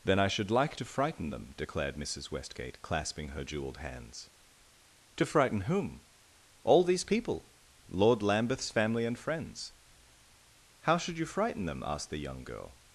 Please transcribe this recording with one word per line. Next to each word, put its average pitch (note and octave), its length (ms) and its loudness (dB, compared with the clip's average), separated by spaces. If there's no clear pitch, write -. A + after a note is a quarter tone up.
"Then G2 160 4
I G2 80 4
should G2 220 -2
like C3 280 2
to A#2+ 100 -8
frighten C3+ 440 -2
them," A#1 280 -10
declared D2 400 -4
Missus C#2+ 340 -8
Westgate, B1+ 500 -10
clasping D#2 480 -4
her C#2+ 140 -8
jeweled C2+ 360 -6
hands. B1 520 -12
"To E3 80 2
frighten B2 380 4
whom?" A#2 400 -2
"All F3+ 200 8
these F3+ 220 2
people; G3 440 -2
Lord G#2 340 6
Lambeth's A2+ 480 2
family A#2 360 2
and A#2 120 -2
friends." - 540 -8
"How D#3+ 160 4
should E3+ 200 -4
you D#3+ 80 -2
frighten G3 380 -2
them?" C#2+ 220 -4
asked D2 240 -4
the D#2+ 80 -4
young C2 260 -8
girl. G1+ 320 -12